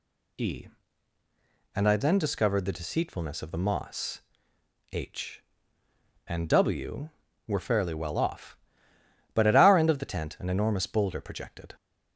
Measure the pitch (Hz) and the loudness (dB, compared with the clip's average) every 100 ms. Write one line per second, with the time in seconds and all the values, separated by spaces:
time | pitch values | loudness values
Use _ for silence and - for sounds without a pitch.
0 | _ _ _ - 110 69 - _ _ _ | _ _ _ -6 -4 -4 -12 _ _ _
1 | _ _ _ _ _ _ _ - 104 104 | _ _ _ _ _ _ _ 0 2 2
2 | 139 196 156 - 107 98 92 87 82 156 | 2 2 0 0 2 2 -2 -6 -4 -4
3 | 165 90 80 71 80 82 98 87 - - | -2 -4 -6 -6 -6 -2 0 -2 -4 -10
4 | - - _ _ _ _ _ _ _ 90 | -10 -12 _ _ _ _ _ _ _ -6
5 | 71 - - - _ _ _ _ _ _ | -6 -10 -12 -14 _ _ _ _ _ _
6 | _ _ - 85 82 160 170 - 67 - | _ _ -6 -4 2 4 4 0 -4 -8
7 | 151 _ _ _ - 98 - 117 90 78 | -10 _ _ _ -4 -4 0 0 0 -2
8 | 78 90 127 - - - _ _ _ _ | -4 -2 -2 -4 -18 -20 _ _ _ _
9 | _ _ _ - 107 120 180 190 160 143 | _ _ _ 2 6 8 8 8 4 0
10 | - 87 78 - 90 92 107 98 - 110 | -2 -4 -6 -4 -2 0 0 -2 -2 0
11 | 101 82 - - - - - - _ _ | 0 -4 -8 -12 -12 -14 -18 -20 _ _
12 | _ | _